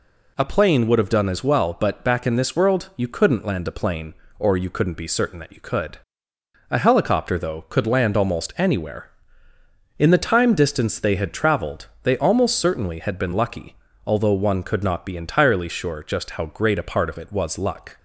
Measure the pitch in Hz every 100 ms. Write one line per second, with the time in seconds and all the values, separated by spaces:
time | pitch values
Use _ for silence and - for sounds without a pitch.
0 | _ _ _ - 135 - 202 139 113 117
1 | 101 110 98 90 131 143 85 87 104 -
2 | 127 123 127 117 127 - 190 190 - -
3 | 120 - 202 110 101 95 85 - 101 82
4 | 80 - - - 104 92 90 - 92 80
5 | 82 - 82 87 82 - - 113 78 -
6 | _ _ _ _ _ _ _ 123 175 247
7 | - 87 - 87 82 78 - - 110 127
8 | 113 104 98 82 - - 190 110 76 58
9 | - _ _ - - _ _ _ _ -
10 | 151 175 - 226 247 160 143 - 110 -
11 | 107 95 98 - 160 143 76 71 - -
12 | 127 131 151 240 240 - 175 185 95 82
13 | 107 92 92 92 117 - - - _ _
14 | - 107 107 98 101 95 87 101 98 85
15 | - 87 82 - 143 98 85 - 87 76
16 | - 92 - - 80 - 110 92 - 107
17 | 82 78 80 101 92 - 95 - - -